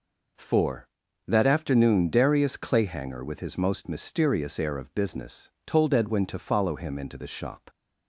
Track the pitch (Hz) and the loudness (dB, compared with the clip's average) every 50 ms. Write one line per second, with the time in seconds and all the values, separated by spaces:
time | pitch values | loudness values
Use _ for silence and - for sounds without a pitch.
0 | _ _ _ _ _ _ _ _ - - 120 107 85 71 65 64 - _ _ _ | _ _ _ _ _ _ _ _ -4 0 2 2 2 2 -2 -8 -14 _ _ _
1 | _ _ _ _ _ - 101 110 110 135 143 156 - - 135 120 117 117 107 95 | _ _ _ _ _ 2 2 4 4 4 2 2 2 2 4 6 6 6 6 4
2 | 87 80 76 117 127 143 147 143 143 135 - - - - 135 117 110 87 85 78 | 2 4 4 4 4 4 4 2 0 0 -2 -8 -4 0 2 2 2 0 -4 -6
3 | 67 67 65 62 65 71 76 - - 82 - - 90 95 98 - - - 80 71 | -6 -6 -8 -8 -8 -8 -8 -6 -8 -8 -2 0 0 0 0 -2 -6 -8 -8 -8
4 | - - - - 156 147 117 85 73 71 - - 80 76 73 69 65 - _ 104 | -8 -6 -2 0 0 2 2 0 -2 -4 -4 -2 -2 -2 -2 -4 -8 -6 _ -2
5 | 101 95 - 65 58 58 - - - - _ _ _ - - 160 156 147 135 120 | -2 -2 -4 -8 -10 -10 -14 -18 -20 -20 _ _ _ 0 0 2 2 4 2 0
6 | 110 98 110 101 98 - - 92 - - 117 104 98 90 76 67 78 78 69 71 | 2 0 0 0 0 -2 -4 -10 -4 -2 0 0 0 0 -2 -4 -6 -6 -6 -6
7 | 71 67 - 67 69 69 - - - 64 53 - _ - _ _ _ _ _ _ | -8 -8 -10 -12 -12 -12 -10 -10 -10 -10 -10 -12 _ -20 _ _ _ _ _ _
8 | _ | _